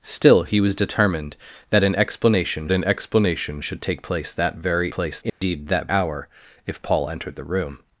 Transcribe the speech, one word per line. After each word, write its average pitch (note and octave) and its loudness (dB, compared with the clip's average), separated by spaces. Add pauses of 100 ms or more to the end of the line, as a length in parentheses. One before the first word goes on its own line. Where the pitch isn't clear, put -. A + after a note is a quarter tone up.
Still A2+ 6
he G#2+ 0
was G2+ 2
determined F2+ 0 (320)
that G#2 4
an G2 2
explanation F#2 0
an F#2 2
explanation F2 0
should - -8
take F2 -4
place E2 -4
that E2+ -2
very F2 -2
place, E2 -4
indeed D#2+ -4
that F2 -2
hour, E2+ -2 (360)
if - -8
Paul D#2 0
entered D#2+ -8
the C#2+ -10
room. D#2 -4 (200)